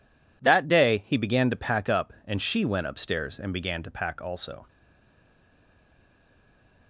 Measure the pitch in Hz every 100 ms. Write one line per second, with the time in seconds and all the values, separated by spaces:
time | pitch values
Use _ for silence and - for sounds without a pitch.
0 | _ _ _ _ 127 170 156 170 123 107
1 | - 135 107 127 127 113 - 110 101 98
2 | - - - 101 - 226 165 95 73 69
3 | - 85 71 - 101 92 90 85 85 -
4 | 87 - 90 90 - - - _ _ _
5 | _ _ _ _ _ _ _ _ _ _
6 | _ _ _ _ _ _ _ _